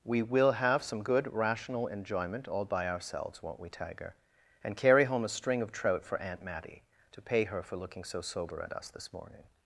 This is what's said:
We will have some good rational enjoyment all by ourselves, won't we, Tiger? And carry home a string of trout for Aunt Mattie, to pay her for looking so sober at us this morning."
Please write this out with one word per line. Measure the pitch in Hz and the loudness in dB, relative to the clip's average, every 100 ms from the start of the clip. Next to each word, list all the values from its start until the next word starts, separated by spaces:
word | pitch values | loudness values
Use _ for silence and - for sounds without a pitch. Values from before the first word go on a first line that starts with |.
We | - 117 | 2 0
will | 113 127 135 | 4 6 6
have | 113 127 143 | 6 4 4
some | - 110 | 0 -6
good | 107 127 143 | 2 2 2
rational | 110 110 113 - 123 120 | 0 0 0 -4 -4 -2
enjoyment | 101 95 98 90 113 135 | -4 -4 -2 -2 -6 -4
all | 95 | -4
by | 101 92 90 | -2 -2 0
ourselves, | 90 - 76 - - | -4 -6 -6 -8 -8
won't | 82 - | -10 -10
we, | 85 | -12
Tiger? | - 85 82 85 - _ _ _ _ | -10 -10 -10 -12 -14 _ _ _ _
And | 110 | -10
carry | 104 131 135 | 4 8 8
home | 131 127 | 6 2
a | 110 | -2
string | - - 123 | -4 -2 0
of | 113 | -2
trout | - 110 90 | 0 2 2
for | - - | -2 -6
Aunt | 95 90 | -6 -8
Mattie, | 92 82 - - _ _ _ | -8 -10 -12 -18 _ _ _
to | - | -20
pay | - 117 | 0 2
her | 104 95 | 2 -4
for | - | -6
looking | 92 90 92 | -10 -8 -10
so | 87 90 | -8 -6
sober | - 95 85 78 | -4 -4 -4 -6
at | 85 | -8
us | - - | -8 -10
this | - - | -14 -14
morning." | - - - - _ | -14 -16 -20 -20 _